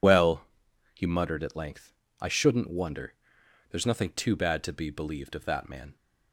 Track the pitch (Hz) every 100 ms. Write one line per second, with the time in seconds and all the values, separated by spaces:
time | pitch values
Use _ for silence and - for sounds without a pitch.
0 | 98 95 85 80 - _ _ _ _ -
1 | 87 87 82 78 73 80 78 - - _
2 | _ _ 87 - 151 120 95 87 87 69
3 | 65 _ _ _ _ _ _ - 120 113
4 | 95 - - 104 87 78 - 76 78 71
5 | 78 73 67 76 - 71 - 69 69 -
6 | _ _ _